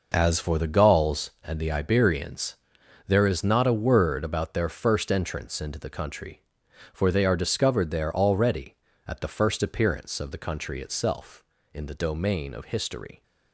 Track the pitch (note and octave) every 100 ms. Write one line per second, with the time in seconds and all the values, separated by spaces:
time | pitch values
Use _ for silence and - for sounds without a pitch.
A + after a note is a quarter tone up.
0 | _ - E2+ E2 - D#2+ D#2+ E2 G#2+ F2
1 | D#2 C#2+ - _ - D#2 D#2+ D2+ D2+ A#2
2 | A2 D2+ E2+ - - - _ _ _ -
3 | - G2 G2+ F2+ G2+ A2+ B2+ A2+ A#2 A#2+
4 | E2 C#2 D#2 D#2+ E2 F2+ E2+ - A#2 G#2+
5 | - G2 F2 C#2 - - D2+ C#2 D2 -
6 | D2+ - D#2 - _ _ _ - - -
7 | F#2+ F2+ F#2+ F2 F2+ - C3+ B2 E2 D#2+
8 | D#2 - G2+ G2 A#2+ D#2 B1 _ _ _
9 | - - - - A2 - G2+ - A2 D#2+
10 | - - D2 D#2 - D2+ - C2+ - -
11 | A2+ - - - _ _ _ - D2 C#2+
12 | D#2+ D#2 G2 F#2 C#2 A#1 - A2+ - A#1
13 | G1+ - _ _ _